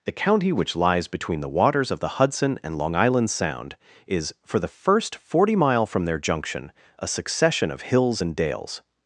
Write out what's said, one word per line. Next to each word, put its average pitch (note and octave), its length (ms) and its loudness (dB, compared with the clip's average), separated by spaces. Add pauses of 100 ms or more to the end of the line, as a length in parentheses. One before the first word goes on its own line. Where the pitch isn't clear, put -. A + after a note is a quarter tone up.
The G2+ 60 -4
county F#3+ 400 2
which F#2+ 240 -2
lies F2 320 2
between E2 340 -4
the C#2 80 -6
waters A#2+ 420 2
of F2 80 -4
the - 200 -4
Hudson C3+ 440 2
and D#2+ 140 -6
Long D#2+ 180 -2
Island A#2 340 2
Sound, C2+ 460 -6 (320)
is, E2+ 260 -2 (100)
for - 160 -2
the E3+ 80 -2
first - 480 0
forty G#3 400 2
mile C3 300 4
from F#2+ 200 0
their E2 120 0
junction, D2+ 540 -4 (280)
a - 80 -8
succession - 640 0
of C#2 100 -8
hills B2 420 2
and E2+ 140 -2
dales. D2+ 480 -4 (240)